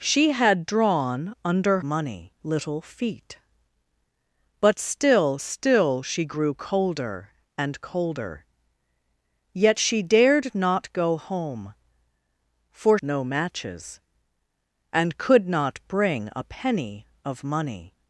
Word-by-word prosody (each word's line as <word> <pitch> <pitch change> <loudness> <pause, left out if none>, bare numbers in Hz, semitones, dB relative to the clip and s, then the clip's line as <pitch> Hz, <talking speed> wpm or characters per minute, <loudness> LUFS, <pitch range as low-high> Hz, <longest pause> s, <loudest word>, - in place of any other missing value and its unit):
She 305 -1 +4
had 210 - +3
drawn 180 - 0
under 190 +2 +2
money 140 - -6
little 155 -1 -4
feet, 230 +5 -8 1.2
but 210 -1 +4
still 200 - +3
still 185 - +2
she 165 +5 -3
grew 150 -2 -3
colder 135 - -3 0.3
and 145 -1 -4
colder; 135 - -6 1.1
yet 220 +3 +4
she 225 -2 +2
dared 250 - +5
not 185 0 0
go 165 -2 0
home, 140 - -8 1.0
for 215 -1 +4
no 140 -1 -3
matches, 130 - -6 0.9
and 165 0 +1
could 250 -7 +5
not 145 -7 -1
bring 190 - -1
a 130 - -6
penny 125 - -5 0.2
of 140 -1 -8
money. 130 - -6
165 Hz, 105 wpm, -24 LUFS, 135-205 Hz, 1.2 s, dared